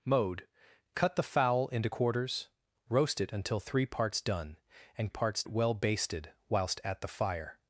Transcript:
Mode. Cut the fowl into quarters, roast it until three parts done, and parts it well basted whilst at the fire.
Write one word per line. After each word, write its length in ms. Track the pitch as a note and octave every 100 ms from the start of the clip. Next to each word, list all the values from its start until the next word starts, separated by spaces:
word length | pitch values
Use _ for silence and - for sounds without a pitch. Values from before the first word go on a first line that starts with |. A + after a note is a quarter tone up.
Mode. 440 | B2+ C3+ G2 F2+ - _ - _ _
Cut 200 | - F3+
the 80 | -
fowl 440 | - D3 B2+ B2 C3
into 220 | A#2+ A2
quarters, 600 | - A#2+ A#2+ B2+ - - _ _ _ _
roast 300 | A#2+ D3+ -
it 140 | F#2
until 260 | G#2 - G#2+
three 260 | - C3
parts 360 | C3 - A2 -
done, 360 | - F#2 D#2 D#2 _ - - -
and 140 | G#2+
parts 360 | - A2 G#2+
it 80 | -
well 240 | A2 A#2
basted 560 | A2 G#2+ G#2+ - E2+ D2 _ _
whilst 320 | G#2 F#2 -
at 180 | G2 F#2+
the 60 | F#2+
fire. 500 | - G2+ E2+ D#2 -